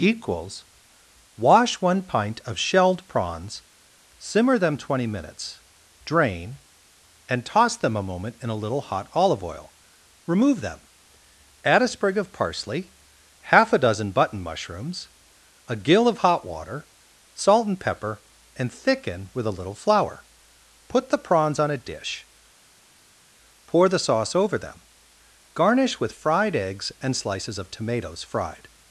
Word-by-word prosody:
Equals 225 +4 -1 0.7
Wash 245 -2 +6
one 185 0 +2
pint 115 - -3
of 115 - -9
"shelled" 185 0 +3
prawns, 90 - -5 0.5
simmer 245 +5 +3
them 160 - +1
twenty 130 -1 -3
minutes, 105 -3 -9 0.5
drain, 130 - 0 0.7
and 125 -2 -2
toss 235 - +4
them 120 - -1
a 100 - -4
moment 95 +6 -9
in 120 - -8
a 110 - -4
little 110 +7 -4
hot 95 -6 -7
olive - - +2
oil; - - -12 0.5
remove 245 +12 +3
them, - - -10 0.8
add - - +7
a 255 - +4
sprig 210 -3 -1
of 205 - -2
parsley, - - -5 0.5
half - - +6
a - - +7
dozen 110 -2 +1
button 100 0 +1
mushrooms, 90 - -9 0.6
a 120 - -4
gill 180 - +5
of 235 - +1
hot 175 -3 +3
water, 80 -3 -11 0.5
salt 215 +3 +4
and 190 -2 -3
pepper, 105 0 -5 0.3
and 125 -3 -4
thicken 105 - -2
with 125 -3 -5
a 105 -4 -4
little 95 +2 -10
flour. 210 - +1 0.6
Put 255 +1 0
the 290 - +2
prawns 155 - +1
on 150 0 +2
a 145 - -2
dish, 120 - -9 1.4
pour 180 +4 +5
the 185 -1 +1
sauce 110 +7 0
over 205 +4 +2
them, - - -15 0.7
garnish 250 +3 +3
with - - -3
fried 200 +7 +1
eggs 95 +1 -4
and 130 0 -2
slices 105 -3 -4
of 95 -1 -11
tomatoes 110 -6 -6
fried. - - -7
140 Hz, 145 wpm, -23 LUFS, -, 1.4 s, add